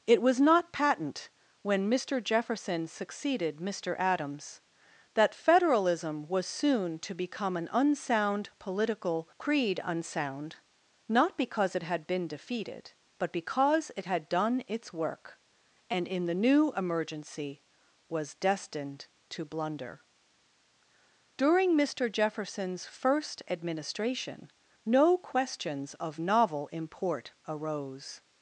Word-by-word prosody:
It 235 Hz, -, +8 dB
was 260 Hz, +1 st, +4 dB
not 340 Hz, +3 st, +7 dB
patent, 275 Hz, -, 0 dB, 0.3 s
when 200 Hz, -1 st, +1 dB
Mister 260 Hz, +3 st, +1 dB
Jefferson 220 Hz, -7 st, -1 dB
succeeded 180 Hz, -, -4 dB
Mister 185 Hz, -1 st, -4 dB
Adams, 155 Hz, -6 st, -1 dB, 0.5 s
that 215 Hz, -2 st, +5 dB
Federalism 180 Hz, -, +4 dB
was 185 Hz, +1 st, -1 dB
soon 215 Hz, -, +1 dB
to 195 Hz, -, -7 dB
become 180 Hz, +1 st, -3 dB
an 165 Hz, 0 st, -5 dB
unsound 225 Hz, -6 st, +2 dB
political 190 Hz, -5 st, -2 dB
creed 265 Hz, -10 st, +1 dB
unsound, 160 Hz, -3 st, -4 dB, 0.5 s
not 255 Hz, -, +4 dB
because 210 Hz, -, 0 dB
it 180 Hz, -, -1 dB
had 170 Hz, -2 st, -4 dB
been 180 Hz, -2 st, -1 dB
defeated, 190 Hz, +8 st, -8 dB, 0.3 s
but 180 Hz, -1 st, -3 dB
because 275 Hz, -, +2 dB
it 195 Hz, -2 st, -8 dB
had 170 Hz, -3 st, -2 dB
done 220 Hz, +8 st, +2 dB
its 225 Hz, -2 st, -7 dB
work, 160 Hz, -1 st, -6 dB, 0.5 s
and 180 Hz, -1 st, -1 dB
in 185 Hz, -1 st, -2 dB
the 170 Hz, 0 st, -1 dB
new 275 Hz, -, +5 dB
emergency 155 Hz, -5 st, -4 dB, 0.5 s
was 155 Hz, -2 st, -5 dB
destined 150 Hz, -7 st, -2 dB, 0.2 s
to 165 Hz, -, -7 dB
blunder. 155 Hz, -1 st, -7 dB, 1.3 s
During 340 Hz, +5 st, +5 dB
Mister 270 Hz, -4 st, +2 dB
Jefferson's 205 Hz, -4 st, -2 dB
first 280 Hz, +4 st, 0 dB
administration 170 Hz, -, -4 dB, 0.4 s
no 295 Hz, +10 st, +7 dB
questions 215 Hz, -, -3 dB
of 160 Hz, -1 st, -7 dB
novel 180 Hz, -6 st, +3 dB
import 160 Hz, -3 st, -5 dB, 0.2 s
arose. 150 Hz, -3 st, -7 dB
185 Hz, 115 wpm, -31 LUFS, 165-245 Hz, 1.3 s, It